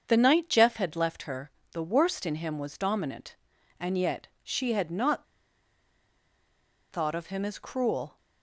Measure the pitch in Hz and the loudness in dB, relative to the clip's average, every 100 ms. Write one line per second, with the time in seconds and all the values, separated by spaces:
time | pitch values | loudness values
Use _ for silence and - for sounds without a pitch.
0 | - 233 247 330 - - 233 - 175 165 | 2 4 6 4 4 6 6 4 -4 0
1 | 165 - - 131 143 _ _ 165 165 233 | -2 -2 -8 -8 -8 _ _ -8 0 2
2 | 349 - 175 156 165 151 147 - 196 214 | 2 0 -4 -4 -4 -4 -8 -4 -2 -2
3 | 147 117 - - _ _ _ _ 180 185 | -4 -8 -14 -20 _ _ _ _ -4 0
4 | 180 135 - _ - - 254 214 160 175 | 0 -2 -10 _ -8 -4 -2 -2 -2 -2
5 | 269 285 _ _ _ _ _ _ _ _ | 0 -2 _ _ _ _ _ _ _ _
6 | _ _ _ _ _ _ _ _ _ 180 | _ _ _ _ _ _ _ _ _ -4
7 | 156 165 165 196 202 - - 262 247 139 | -2 -2 -6 -4 -4 -6 -10 -2 -2 -2
8 | 143 _ _ _ | -6 _ _ _